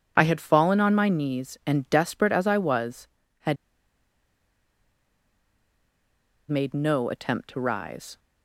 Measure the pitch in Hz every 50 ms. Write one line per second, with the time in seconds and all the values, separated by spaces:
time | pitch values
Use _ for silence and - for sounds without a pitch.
0 | _ _ _ - 160 160 165 156 - - 156 151 160 180 196 202 208 202 208 208
1 | 208 208 185 156 143 135 131 127 131 - - _ _ - 143 147 131 _ - 151
2 | 170 - - _ 208 208 - 180 185 208 202 208 190 151 127 117 117 120 127 -
3 | - _ _ _ _ _ _ _ _ 156 147 - _ _ _ _ _ _ _ _
4 | _ _ _ _ _ _ _ _ _ _ _ _ _ _ _ _ _ _ _ _
5 | _ _ _ _ _ _ _ _ _ _ _ _ _ _ _ _ _ _ _ _
6 | _ _ _ _ _ _ _ _ _ - 147 139 139 135 - 143 147 151 151 135
7 | 120 - - _ - - 120 - - - - 131 127 123 110 101 82 80 60 64
8 | - - - _ _ _ _ _